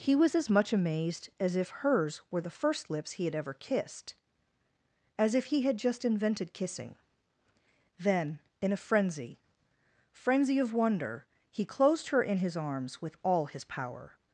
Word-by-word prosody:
He 275 - +4
was 320 +2 +6
as 330 -6 +1
much 205 +1 +5
amazed 165 -4 0
as 185 -2 0
if 185 0 0
hers 240 - +1
were 175 -1 -1
the 175 0 -10
first 300 +1 0
lips 155 0 -5
he 180 - -4
had 160 -1 -2
ever 145 -3 -4
kissed 145 - -5 1.0
as 220 +3 +4
if 260 -1 +3
he 290 - +4
had 265 -2 +2
just 240 +2 -1
invented 215 -6 0
kissing. 185 -2 -6 1.0
Then 175 -6 +1 0.2
in 195 +1 +2
a 200 - -4
frenzy 180 - +1 0.7
frenzy 270 +2 +3
of 255 -4 +1
wonder 200 - 0 0.2
he 210 - -3
closed 280 - +3
her 255 -5 +4
in 200 -2 0
his 180 -1 -1
arms 135 -4 -5
with 165 0 -9
all 175 -5 +2
his 140 -1 -11
power. 125 -3 -8
190 Hz, 165 wpm, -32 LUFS, 160-245 Hz, 1.0 s, was